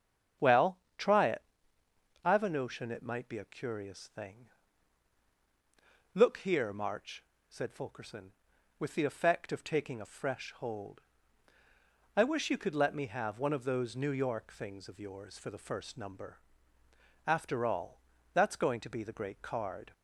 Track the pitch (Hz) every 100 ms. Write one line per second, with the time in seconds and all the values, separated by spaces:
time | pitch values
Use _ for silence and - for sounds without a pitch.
0 | _ _ _ _ 139 123 175 - _ -
1 | - 208 143 - _ _ _ _ _ _
2 | _ _ 170 208 208 151 123 - 120 117
3 | - 120 123 110 98 - 127 107 98 92
4 | - - 101 110 117 _ _ _ _ _
5 | _ _ _ _ _ _ _ _ _ _
6 | _ 180 247 - 196 165 110 101 101 101
7 | - - _ _ _ - 120 - 135 -
8 | 113 110 95 _ _ _ _ _ 147 -
9 | 143 - 170 170 - 147 - 156 - 120
10 | 98 - 143 123 - - 123 107 101 101
11 | _ _ _ _ _ _ _ _ _ _
12 | _ - 254 311 - 277 202 147 143 147
13 | 131 123 107 107 143 147 123 127 120 123
14 | 143 135 131 110 - - 110 98 95 98
15 | 101 98 98 - 120 101 - 117 - -
16 | 101 95 98 - _ _ _ _ _ -
17 | - _ - 160 - 131 120 92 92 -
18 | _ _ _ 170 208 - 160 117 120 113
19 | 104 113 101 104 - 120 98 92 - -